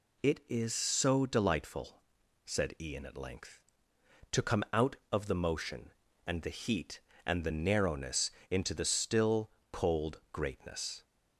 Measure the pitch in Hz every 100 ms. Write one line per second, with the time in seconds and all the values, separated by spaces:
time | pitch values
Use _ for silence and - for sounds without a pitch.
0 | _ _ 135 139 - 120 117 - - -
1 | 139 135 131 123 95 78 - - 64 -
2 | _ _ _ _ - - 69 - 82 98
3 | 69 67 67 - - - _ _ _ _
4 | _ - - - - 107 - 107 135 -
5 | _ 107 101 90 85 80 - 62 62 _
6 | _ _ - 85 80 - - 101 - -
7 | _ - - 87 80 78 87 104 92 71
8 | 64 - - - - 92 - 80 - -
9 | - 113 110 110 110 _ _ - 90 80
10 | 78 78 _ - 71 65 - - - -
11 | _ _ _